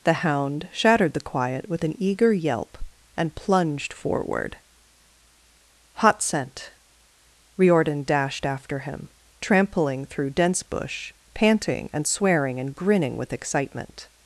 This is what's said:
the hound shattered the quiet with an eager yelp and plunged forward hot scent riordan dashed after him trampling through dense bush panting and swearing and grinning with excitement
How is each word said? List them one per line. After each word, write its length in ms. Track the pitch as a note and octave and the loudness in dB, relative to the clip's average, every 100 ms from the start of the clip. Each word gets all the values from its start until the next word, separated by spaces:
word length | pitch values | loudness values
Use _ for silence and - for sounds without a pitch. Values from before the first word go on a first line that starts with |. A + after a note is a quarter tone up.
the 100 | - | 2
hound 540 | D#3+ E3 C#3+ C#3 D3 F3+ | 2 2 0 -2 -4 -8
shattered 420 | - A3 A3+ E3+ | 2 4 6 4
the 80 | C#3+ | 0
quiet 480 | - C#3 B2 C3 G#3+ | -6 -4 -2 -4 -6
with 140 | E3 | -4
an 120 | D#3+ - | -4 -2
eager 360 | F#3+ G3 A#3 | -2 2 2
yelp 440 | G3+ D#3+ A#2 - - - _ _ | 4 0 -2 -6 -8 -10 _ _
and 200 | - E3 | -4 -4
plunged 580 | - - F#3+ E3 C#3+ - | -4 2 2 2 -2 -8
forward 640 | - - - - - - - _ _ _ _ _ _ _ _ _ _ _ _ _ | -8 -4 -2 -2 -4 -6 -10 _ _ _ _ _ _ _ _ _ _ _ _ _
hot 280 | - A3 - | 2 4 4
scent 520 | - D#3+ B2+ - - _ _ _ _ _ _ _ _ - | -2 -2 -4 -10 -18 _ _ _ _ _ _ _ _ 4
riordan 460 | F#3 E3+ D#3 D3 | 6 6 4 -2
dashed 420 | C3+ D3 C#3 - | 0 0 0 -4
after 340 | C#3+ C3+ - C#3 | -4 -6 -6 -8
him 300 | C#3 C#3+ D3+ _ _ _ | -8 -10 -14 _ _ _
trampling 640 | - F#3+ G3 F#3 D3 C3 | 2 2 4 0 0 -2
through 260 | C#3 - C#3 | -8 -4 -2
dense 320 | C#3 F3 F3+ | 2 2 0
bush 500 | - - - - - _ _ | -4 -6 -6 -10 -14 _ _
panting 560 | - G#3+ G#3+ - - - | 0 2 2 0 -6 -6
and 140 | - D3 | -4 -4
swearing 520 | - G3 E3 C#3 B2+ | 0 2 2 0 -4
and 140 | C3+ | -8
grinning 440 | C#3 F#3 G#3 C3+ A#2 | -4 2 2 2 -4
with 160 | B2 | -6
excitement 760 | B2 - D3+ C3+ A#2 A2+ - - _ | -8 -4 -2 -2 -8 -12 -16 -20 _